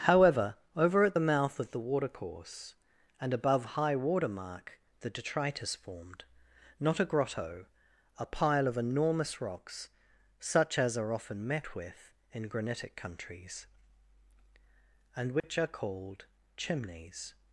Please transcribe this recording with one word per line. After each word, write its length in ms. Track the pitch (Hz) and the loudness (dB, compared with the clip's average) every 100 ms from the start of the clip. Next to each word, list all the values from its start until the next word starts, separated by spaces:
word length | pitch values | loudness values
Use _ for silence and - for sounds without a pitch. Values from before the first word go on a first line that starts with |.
However, 500 | - 185 180 131 104 - _ | 8 10 10 8 0 -4 _
over 280 | - 170 196 | 0 4 6
at 120 | 202 | 4
the 60 | 175 | 4
mouth 400 | 160 147 139 - | 4 4 2 -2
of 140 | 120 | -6
the 60 | 123 | -6
watercourse, 920 | 117 139 135 - 90 85 92 - - _ _ _ _ _ | -2 -2 -2 -6 -10 -10 -14 -16 -16 _ _ _ _ _
and 120 | 131 | -2
above 420 | 123 135 135 117 | 0 4 2 2
high 220 | - 151 139 | 0 2 2
water 320 | 139 180 139 | 2 2 0
mark, 500 | 98 92 90 - - _ _ | -4 -8 -10 -14 -20 _ _
the 100 | 120 | -10
detritus 640 | 110 - 151 143 - 101 | -8 -4 -2 -2 -4 -8
formed, 480 | - - 90 85 92 - - - - - _ | -10 -12 -14 -14 -16 -20 -20 -20 -20 -20 _
not 220 | 151 160 | 0 2
a 40 | |
grotto, 600 | 180 151 127 - 82 87 95 _ _ _ _ - | 2 2 2 -2 -8 -10 -16 _ _ _ _ -10
a 80 | |
pile 440 | 117 - 156 147 135 | -8 2 4 4 2
of 80 | 120 | 2
enormous 640 | 117 135 160 165 147 - | 0 2 2 2 -2 -4
rocks, 480 | 113 87 - - - _ _ _ _ _ | -8 -8 -12 -14 -16 _ _ _ _ _
such 400 | - 170 156 - | 2 2 4 2
as 180 | 123 117 | 2 0
are 160 | 110 | -2
often 320 | 113 - 104 | -4 -4 -8
met 300 | 113 151 - | -4 -4 -4
with 380 | 101 87 - - _ _ | -10 -10 -14 -20 _ _
in 160 | 117 110 | -10 -6
granitic 480 | 117 110 117 - | -4 -4 -6 -8
countries, 720 | - 98 85 - 87 90 - - - - _ _ _ _ _ _ _ _ _ _ _ _ - | -10 -12 -12 -14 -14 -14 -14 -16 -20 -20 _ _ _ _ _ _ _ _ _ _ _ _ -6
and 160 | 123 | -2
which 260 | 135 - - | -2 -2 -2
are 80 | 160 | -2
called 600 | - 110 95 95 95 - _ _ - | -2 -6 -6 -10 -14 -18 _ _ -12
Chimneys. 800 | - 156 107 82 85 - - - _ | -4 -4 -4 -12 -16 -14 -16 -18 _